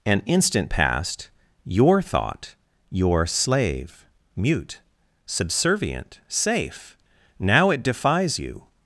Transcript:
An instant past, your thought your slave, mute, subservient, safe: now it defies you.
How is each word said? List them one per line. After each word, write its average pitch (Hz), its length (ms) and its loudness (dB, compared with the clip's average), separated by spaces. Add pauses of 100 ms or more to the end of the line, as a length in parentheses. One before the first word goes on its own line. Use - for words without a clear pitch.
An 101 200 2
instant 165 440 2
past, 69 600 -2 (340)
your 143 380 4
thought - 540 -6 (380)
your 90 320 2
slave, 90 800 -2 (300)
mute, 107 460 -2 (420)
subservient, 95 1040 -4
safe: - 680 -4 (420)
now 117 320 4
it 139 140 0
defies 151 560 0
you. 64 240 -10 (220)